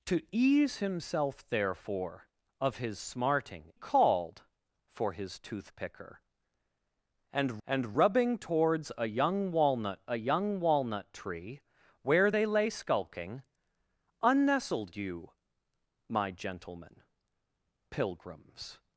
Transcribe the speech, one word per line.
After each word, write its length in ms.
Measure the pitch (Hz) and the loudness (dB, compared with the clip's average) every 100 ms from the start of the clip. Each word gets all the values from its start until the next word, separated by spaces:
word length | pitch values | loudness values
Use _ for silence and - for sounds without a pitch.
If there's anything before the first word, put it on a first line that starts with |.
To 160 | - 180 - | 0 -2 0
ease 460 | 220 262 285 285 - | 2 4 6 4 0
himself 680 | 196 180 - 165 143 - - | -2 -2 -2 -2 -2 -4 -2
therefore 800 | 113 101 92 - 98 90 87 - _ _ _ | 0 0 -2 -4 -4 -4 -8 -20 _ _ _
of 180 | 135 127 | -4 -2
his 220 | 120 101 | -6 -6
smarting 720 | - 123 123 143 - 87 80 | -10 -2 0 0 -2 -16 -16
called 680 | _ - 277 175 92 82 - _ _ _ _ _ | _ 0 4 4 4 -2 -12 _ _ _ _ _
for 260 | - 110 | -4 -4
his 260 | 90 98 - | -2 -10 -10
toothpicker, 800 | - 104 - - 90 - 87 - _ _ _ _ _ _ _ _ _ _ _ | -10 -10 -10 -10 -10 -10 -18 -20 _ _ _ _ _ _ _ _ _ _ _
and 300 | 143 139 110 - | -2 -2 -4 -4
and 320 | 135 117 107 | -2 0 2
rubbing 420 | 196 226 240 240 | 4 4 0 -2
towards 520 | - 160 160 160 151 - | -2 2 2 2 -4 -4
a 100 | 117 | -2
young 440 | 107 151 196 190 | 0 0 0 0
walnut 560 | 165 147 127 104 92 - | 2 2 2 -2 -6 -6
a 100 | 120 | -4
young 420 | 117 160 208 196 | 0 0 0 0
walnut 540 | 170 147 123 104 - | 2 2 2 -4 -6
tree, 480 | - 101 85 92 139 _ _ _ _ | -12 -8 -8 -10 -14 _ _ _ _
where 280 | 127 165 202 | 2 4 6
they 180 | 208 214 | 4 2
lay 240 | 214 220 | 2 0
skulking, 760 | - - 117 92 - 87 131 - _ _ _ _ _ _ _ | -4 0 0 0 -8 -10 -10 -14 _ _ _ _ _ _ _
unnestled 760 | 226 277 285 277 - 139 98 104 | 4 6 4 2 0 -4 -4 -6
you 360 | 98 87 - _ _ _ _ _ _ _ _ | -6 -6 -12 _ _ _ _ _ _ _ _
my 240 | 110 98 | -2 -2
gentlemen 680 | 92 101 90 - 87 80 - _ _ _ _ _ _ _ _ _ | -4 -8 -8 -12 -14 -16 -20 _ _ _ _ _ _ _ _ _
pilgrims. 920 | - 107 87 87 76 71 - - - _ | -4 -4 -4 -14 -16 -20 -18 -18 -18 _